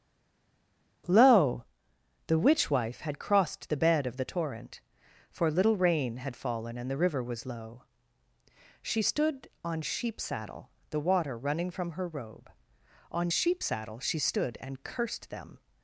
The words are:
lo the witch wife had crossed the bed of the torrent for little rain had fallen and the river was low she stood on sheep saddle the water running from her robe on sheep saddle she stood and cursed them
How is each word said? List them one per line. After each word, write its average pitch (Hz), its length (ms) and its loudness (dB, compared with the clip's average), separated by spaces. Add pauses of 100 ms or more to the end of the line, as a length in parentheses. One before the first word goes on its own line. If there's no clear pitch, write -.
(1080)
lo 180 580 8 (640)
the 160 100 4
witch 254 320 4
wife 123 300 0
had 151 180 -6
crossed - 500 0
the 147 80 0
bed 151 300 2
of 123 100 -4
the 131 80 -2
torrent 123 560 -6 (500)
for 160 200 0
little 196 260 4
rain 156 400 2
had 127 180 -6
fallen 117 440 -4
and 123 100 -4
the 135 80 -2
river 151 260 0
was 120 220 -6
low 117 380 -8 (1000)
she - 220 -2
stood 302 460 0 (140)
on 165 200 -2
sheep - 360 -6
saddle - 520 -6 (180)
the 151 100 -2
water 151 380 0
running 151 320 -2
from 175 220 -4
her 175 180 -6
robe 123 400 -10 (600)
on 175 180 0
sheep - 380 0
saddle 110 380 -4
she - 180 -4
stood 143 420 -2
and 131 240 -10
cursed - 460 -6
them 85 280 -10 (260)